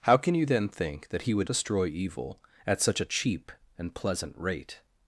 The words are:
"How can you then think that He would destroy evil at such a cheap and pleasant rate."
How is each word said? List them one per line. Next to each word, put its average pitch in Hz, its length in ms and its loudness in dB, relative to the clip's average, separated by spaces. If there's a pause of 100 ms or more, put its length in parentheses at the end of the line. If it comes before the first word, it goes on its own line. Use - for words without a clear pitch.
"How 123 160 8
can 175 180 2
you 165 100 2
then 117 220 2
think 76 420 -6
that 90 140 -4
He 113 100 2
would 101 160 0
destroy 95 420 0
evil 82 540 -6 (260)
at 101 140 0
such - 200 2
a 101 40 0
cheap - 480 -2 (260)
and 87 180 -8
pleasant 87 420 -4
rate." 80 440 -6 (260)